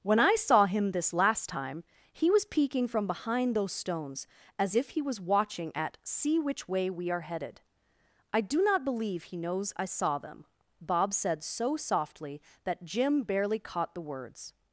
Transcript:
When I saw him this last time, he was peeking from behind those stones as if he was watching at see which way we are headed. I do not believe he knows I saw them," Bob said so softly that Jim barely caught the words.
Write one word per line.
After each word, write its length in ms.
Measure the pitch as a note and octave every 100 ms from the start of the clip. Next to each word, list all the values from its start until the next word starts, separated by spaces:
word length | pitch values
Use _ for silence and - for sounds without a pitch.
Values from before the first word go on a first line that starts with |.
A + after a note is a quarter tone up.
When 160 | F#3+ G#3+
I 160 | C#4+
saw 300 | A4 - A#3
him 260 | G3 G#3 G3+
this 220 | F3+ E3
last 340 | E3+ G3 A3 -
time, 360 | D#3+ C3+ D3 - _ _
he 200 | - E4
was 140 | G4+
peeking 420 | - - C#4+ C4 B3
from 180 | A3+
behind 500 | G3 F3 - B3 B3+
those 160 | A3 G3
stones 540 | - - E3 C#3+ C3+ - - - -
as 180 | G3
if 160 | G#3 C#4+
he 100 | D#4+
was 200 | C#4 G#3+
watching 520 | F3 G3+ G#3 - E3
at 220 | - D#3 -
see 340 | - - D4 D#4+
which 300 | C#4+ C#4 -
way 200 | F#3+ F#3
we 220 | F3 F3
are 100 | F3
headed. 400 | D#3+ E3 C3 - _ _ _ _ _ _ _
I 80 | A3
do 220 | G3 D4
not 220 | G4+ F#4+
believe 400 | C4+ A#3 A3 F3
he 120 | - F3
knows 360 | E3+ F#3 G3+ -
I 80 |
saw 320 | F#3+ - D#3 C#3+
them," 280 | D#3 - - _ _ _
Bob 320 | D#3+ F3 G3+
said 300 | G3 F#3 D#3
so 320 | - - A#3+
softly 680 | D4+ - F3+ D3+ - D3 D3 _ _
that 200 | - F3
Jim 380 | E3+ G#3 C4+ D4
barely 360 | G#3 G3 G3+ G#3+
caught 340 | - F3 E3
the 80 | F3
words. 520 | D3+ C3+ B2 - - _ _